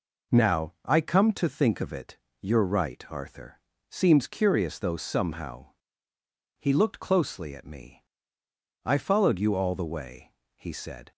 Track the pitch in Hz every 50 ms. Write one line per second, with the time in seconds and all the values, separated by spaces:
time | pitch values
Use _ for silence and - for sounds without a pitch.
0 | _ _ _ _ _ _ 120 120 113 101 87 80 78 80 _ _ _ - 135 165
1 | - - - 185 214 226 202 - - 147 - - 147 117 101 - 101 71 73 67
2 | 64 - - _ _ _ _ _ - 95 117 113 101 90 98 101 80 69 64 _
3 | - - 80 71 69 76 _ - 60 58 - _ _ _ _ _ _ _ - -
4 | - 180 160 143 - - - - 214 208 175 117 90 76 - - - 90 85 82
5 | - - - 127 98 85 73 82 80 69 60 64 69 _ _ _ _ _ _ _
6 | _ _ _ _ _ _ _ _ _ _ _ _ _ 143 135 151 214 214 - -
7 | - - 185 185 143 - - - 85 73 69 67 - 73 76 67 58 64 - _
8 | _ _ _ _ _ _ _ _ _ _ _ _ _ _ _ _ _ - 131 143
9 | - - 196 214 208 160 104 87 104 107 101 92 95 90 92 80 87 78 80 78
10 | 65 62 64 62 - _ _ _ _ _ _ _ - 85 76 - - 80 67 60
11 | 60 - _